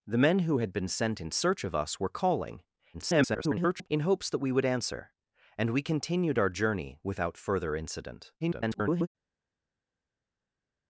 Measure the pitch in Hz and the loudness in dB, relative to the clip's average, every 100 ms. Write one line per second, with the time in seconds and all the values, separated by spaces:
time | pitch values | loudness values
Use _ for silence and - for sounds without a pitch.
0 | - 117 143 196 165 135 110 98 92 - | 0 4 6 4 2 0 0 -2 -2 0
1 | 113 107 80 - 175 190 92 80 73 - | -2 -2 -4 0 0 0 -2 -2 -2 -4
2 | 95 - 185 143 64 55 _ _ _ 85 | -4 0 0 0 -4 -10 _ _ _ -10
3 | - 165 135 110 160 120 175 180 - 151 | 0 2 4 0 0 0 0 -2 -4 -2
4 | 156 190 - 139 135 127 131 127 - 60 | 2 0 0 -2 2 2 2 0 -2 -8
5 | - _ _ _ _ - 113 127 143 156 | -10 _ _ _ _ -2 0 0 0 -2
6 | - 175 170 117 98 90 110 101 69 69 | 0 0 2 2 2 2 0 0 -4 -6
7 | 95 92 87 - - 95 80 78 80 - | -6 -2 -2 -4 -2 0 0 -2 -4 -8
8 | 69 58 - _ 165 - 113 107 107 170 | -10 -14 -20 _ -4 -2 -2 0 0 0
9 | 175 _ _ _ _ _ _ _ _ _ | -2 _ _ _ _ _ _ _ _ _
10 | _ _ _ _ _ _ _ _ _ | _ _ _ _ _ _ _ _ _